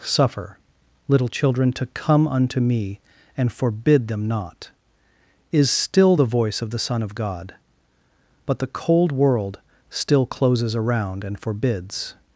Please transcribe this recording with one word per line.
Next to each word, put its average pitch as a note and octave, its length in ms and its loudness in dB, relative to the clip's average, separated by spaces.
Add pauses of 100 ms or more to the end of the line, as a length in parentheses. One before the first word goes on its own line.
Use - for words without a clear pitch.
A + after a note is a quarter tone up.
"Suffer G#2+ 540 -2 (500)
little B2+ 220 2
children B2+ 440 2
to B2+ 140 -6
come D3+ 400 2
unto C3 320 0
me, A#2 400 -2 (380)
and B2 140 0
forbid A#2+ 560 2
them G#2+ 180 -4
not," G#2+ 460 -6 (800)
is D3 180 2
still F#3+ 480 4
the D3 100 4
voice A2+ 360 -2
of A2 80 -6
the A#2 100 -6
Son A#2 220 -4
of G2+ 140 -6
God; F#2+ 380 -8 (920)
but C3+ 140 -2
the C3 80 -2
cold E3+ 460 0
world B2+ 460 0 (300)
still - 380 0
closes A#2 480 0
around A2 500 -2
and G2+ 140 -8
forbids. G#2 800 -6 (180)